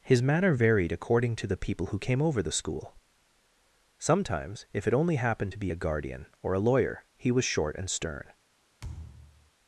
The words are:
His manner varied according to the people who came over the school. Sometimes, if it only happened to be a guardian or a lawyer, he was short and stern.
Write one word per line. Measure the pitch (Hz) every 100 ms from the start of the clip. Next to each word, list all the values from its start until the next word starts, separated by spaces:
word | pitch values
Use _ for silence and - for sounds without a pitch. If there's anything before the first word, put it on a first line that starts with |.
His | - 127
manner | 127 156 190
varied | 127 113 107 85
according | 85 - 120 120 113
to | 101
the | 95
people | - 98 85
who | 101
came | - 127
over | 160 123
the | 80
school. | - - 73 - - _ _ _ _ _ _ _ _ _ _
Sometimes, | - 175 190 80 71 107 -
if | 104 107
it |
only | 120 175 147
happened | 120 110 101
to | 104
be | 95
a |
guardian | 87 90 78 71 64 76 _
or | 87
a | 95
lawyer, | 110 131 78 58 _ _
he | 127
was | 123
short | - - 76 -
and | 92
stern. | - 82 71 - _ _ _ _ _ - - - - - _ _ _